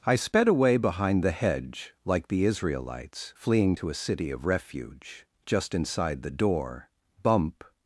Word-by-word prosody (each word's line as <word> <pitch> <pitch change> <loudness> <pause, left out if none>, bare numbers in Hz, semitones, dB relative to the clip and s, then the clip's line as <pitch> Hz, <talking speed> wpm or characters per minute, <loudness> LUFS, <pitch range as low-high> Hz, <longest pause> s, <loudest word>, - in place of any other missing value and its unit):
I 125 - +4
sped 220 - +3
away 130 - +6
behind 95 -3 +1
the 95 - +4
hedge, 65 -7 -3
like 90 -3 0
the 95 -1 0
Israelites 65 - -4
fleeing 105 -5 +2
to - - -6
a - - -5
city - - -3
of 65 0 -8
refuge. 95 +1 -5 0.2
Just - - -1
inside 75 -6 -2
the 75 - -7
door, 70 -5 -2 0.3
bump 105 -8 +1
90 Hz, 155 wpm, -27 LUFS, 70-105 Hz, 0.3 s, away